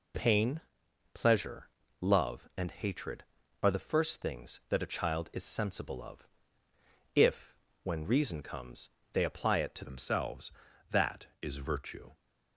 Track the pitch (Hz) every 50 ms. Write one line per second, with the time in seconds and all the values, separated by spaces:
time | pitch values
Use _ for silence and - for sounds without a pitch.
0 | _ _ - - - 120 107 104 107 120 147 165 - _ _ _ _ _ _ _
1 | _ _ _ - - 117 113 101 - 127 117 - - _ _ _ _ _ _ _
2 | 90 95 101 92 69 60 60 - - - _ - 92 87 - - - 101 92 -
3 | - - 62 - - _ _ _ _ _ _ _ - 101 90 95 - - - 151
4 | 160 - - - - 78 67 60 60 - - - _ _ 101 92 90 - - -
5 | - 82 80 80 82 - - - - - - - 107 101 - - 78 71 69 64
6 | 60 53 - - - _ _ _ _ _ _ _ _ _ _ _ _ _ _ _
7 | _ _ _ 147 131 85 - - - - _ _ _ _ _ _ _ 92 85 80
8 | 78 85 117 147 151 - 85 76 71 - - 67 62 62 60 - - - _ _
9 | _ _ - 95 87 80 - - - 113 104 87 76 69 _ - - 67 65 64
10 | - - 113 92 67 57 57 62 - - - - - - - _ _ _ - 101
11 | 85 - - - - - _ _ - 73 69 69 67 80 76 69 - - - -
12 | - - - _ _ _ _ _ _ _ _